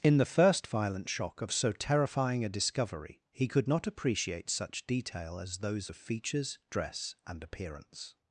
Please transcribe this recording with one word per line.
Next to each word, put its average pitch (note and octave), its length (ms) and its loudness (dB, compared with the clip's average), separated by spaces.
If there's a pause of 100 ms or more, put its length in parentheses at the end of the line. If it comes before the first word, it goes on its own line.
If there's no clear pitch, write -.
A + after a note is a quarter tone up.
In D3 140 8
the C3 80 8
first F3+ 400 6
violent G2 440 -2
shock - 320 -4
of A2 100 -4
so A#2+ 200 2
terrifying C3 720 0
a A2 60 -2
discovery, G2 800 -4
he - 180 0
could B2+ 220 2
not D3+ 180 2
appreciate G#2 640 -2
such - 380 -6
detail F2+ 520 -4
as F#2 180 -8
those G#2 340 -4
of - 60 -12
features, - 640 -4 (100)
dress, - 460 -4 (120)
and E2 160 -8
appearance. - 720 -10 (140)